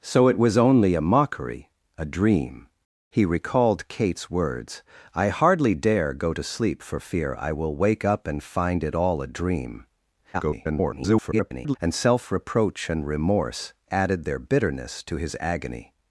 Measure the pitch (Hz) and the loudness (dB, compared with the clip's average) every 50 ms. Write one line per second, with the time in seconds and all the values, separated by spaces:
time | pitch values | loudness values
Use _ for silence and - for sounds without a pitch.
0 | - - - 131 127 127 - - 117 117 95 120 117 127 135 123 104 92 87 80 | -12 2 4 6 6 6 6 4 2 4 6 6 6 6 6 6 6 6 4 2
1 | 78 85 104 135 147 - - - 67 60 60 62 - _ _ _ _ _ _ - | 2 4 4 4 4 2 -4 -8 -8 -10 -10 -12 -16 _ _ _ _ _ _ -10
2 | 80 73 69 87 101 110 107 80 65 60 64 60 - _ _ _ _ _ _ _ | -10 -6 -2 2 4 4 4 2 0 -4 -10 -18 -20 _ _ _ _ _ _ _
3 | _ _ - 120 104 85 85 82 - - - 127 120 113 101 90 - _ - - | _ _ 0 2 2 2 2 -2 -2 -2 0 2 4 4 2 0 -4 _ -4 -2
4 | 120 92 85 - - - 80 90 85 71 64 60 58 - - - _ _ - - | -2 -2 -2 -4 -8 -6 -2 -2 -2 -2 -4 -8 -10 -12 -16 -18 _ _ -20 -20
5 | - - _ 82 98 104 92 - 156 175 190 165 147 117 92 71 - 110 110 101 | -20 -8 _ -2 -2 -2 0 2 2 2 4 4 2 2 2 2 2 2 2 2
6 | 80 71 67 71 - 82 78 - 71 - - - 90 85 71 - - - - 73 | 0 -2 -2 -2 -2 -2 -2 -2 -6 -8 -4 -2 -2 -2 -2 -4 -8 -8 -8 -8
7 | - - - 85 76 69 64 57 64 78 78 73 80 78 76 71 95 104 110 - | -6 -4 -4 -2 -2 -4 -4 -4 -4 -6 -4 -4 -4 -4 -2 0 2 2 2 0
8 | - 101 104 - _ - 73 73 - - - 92 87 90 90 87 78 76 - 82 | 0 -2 -2 0 _ -6 -6 -6 -8 -6 -4 -2 0 0 0 0 -2 -2 0 0
9 | 87 92 87 73 67 64 62 - 85 90 92 73 64 60 57 55 - _ _ _ | 0 0 0 -2 -4 -8 -6 -4 -2 -2 -2 -2 -4 -8 -12 -16 -18 _ _ _
10 | _ _ _ _ _ _ - 90 80 76 73 57 - 78 78 76 92 71 - - | _ _ _ _ _ _ -6 -2 -2 -2 -4 -2 -4 -2 0 0 0 -2 -2 -4
11 | - 92 110 107 - - - 110 101 _ 64 64 - 147 135 - 85 85 - - | 0 2 2 2 2 0 -2 -2 -2 _ -8 -10 -6 -6 -4 -2 -2 -2 -2 0
12 | - - 120 123 - - 98 90 _ - - 117 110 95 - - - - 82 80 | 2 2 2 2 0 -4 -4 -4 _ -2 0 0 0 0 -2 -6 -6 -4 -4 -4
13 | 73 71 76 76 78 87 104 101 71 58 60 - - - _ _ _ _ 92 95 | -2 -2 -2 0 2 2 2 2 0 -2 -6 -10 -12 -14 _ _ _ _ -2 0
14 | 95 92 98 87 76 78 69 65 64 - 135 143 117 82 69 65 62 - - - | 0 0 0 -2 -2 -6 -6 -6 -2 0 0 2 2 0 -2 -4 -8 -12 -14 -14
15 | - - 85 76 82 76 - - - 85 87 80 - 64 60 58 58 _ _ _ | -10 -8 -6 -6 -4 -6 -6 -6 -4 -4 -4 -4 -6 -8 -10 -12 -14 _ _ _
16 | _ _ | _ _